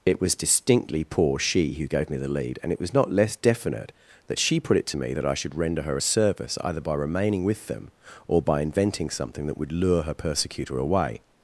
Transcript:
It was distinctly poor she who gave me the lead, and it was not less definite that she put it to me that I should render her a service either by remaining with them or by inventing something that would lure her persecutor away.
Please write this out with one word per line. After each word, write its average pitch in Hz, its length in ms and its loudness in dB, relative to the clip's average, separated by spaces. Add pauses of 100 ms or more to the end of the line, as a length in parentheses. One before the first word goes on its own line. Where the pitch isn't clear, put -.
It 92 140 4
was - 160 2
distinctly - 680 2
poor 73 340 2
she 78 360 0
who 73 140 -6
gave 73 220 -2
me 76 80 -4
the 67 100 -4
lead, 67 360 -4
and 80 80 -4
it - 80 -2
was 87 140 -6
not 135 180 2
less 104 240 2
definite 85 560 0 (360)
that - 120 -4
she 160 200 2
put - 180 2
it - 100 0
to 78 100 -4
me 65 180 -4
that 69 140 -2
I 69 100 0
should 73 200 -8
render 82 280 0
her 71 140 -2
a 69 60 -2
service - 600 0
either 80 200 -4
by 76 140 -2
remaining 90 500 0
with 107 220 -2
them - 240 -8 (360)
or 85 140 4
by 73 200 2
inventing 80 480 0
something 71 380 -6
that 76 100 -4
would 71 140 -4
lure 87 320 2
her 76 100 -4
persecutor - 640 -4
away. 71 440 0 (240)